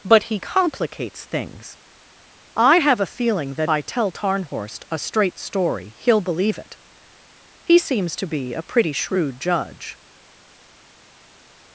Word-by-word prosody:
"But 215 +1 +7
he 220 -3 -4
complicates 350 - -2
things. - - -7 0.8
I 260 +9 +7
have 280 -9 +4
a 195 - -1
feeling 195 - -1
that 155 +2 -1
I 155 -2 +2
tell 215 +5 -2
Tarnhorst 190 - -4
a 160 - -2
straight 200 +2 0
story 170 - -3
he'll 225 -3 +4
believe 185 +3 -1
it. - - -15 0.9
He 345 0 +8
seems 205 - -2
to 195 - -3
be 135 -6 -4
a 165 - -5
pretty 195 -1 +1
shrewd 145 -3 -2
judge. 175 -1 -3
190 Hz, 135 wpm, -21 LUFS, 160-230 Hz, 0.9 s, He